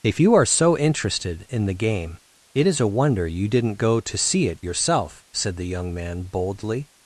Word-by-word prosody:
"If 110 +2 0
you 195 +9 +6
are - - +7
so 165 0 +5
interested 105 - -1
in 110 -5 -2
the 95 - -3
game, 90 -5 -3 0.4
it 140 - +3
is 190 -7 +3
a 120 - +3
wonder 115 - +1
you 90 +5 -3
didn't 115 -2 0
go 115 +1 +2
to - - -7
see 180 -1 +3
it - - -8
yourself," 90 -1 -1
said 95 -4 -2
the 90 - -7
Young 90 -1 -6
Man 85 +1 -8
boldly. 100 +8 -5
105 Hz, 205 wpm, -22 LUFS, 90-130 Hz, 0.4 s, are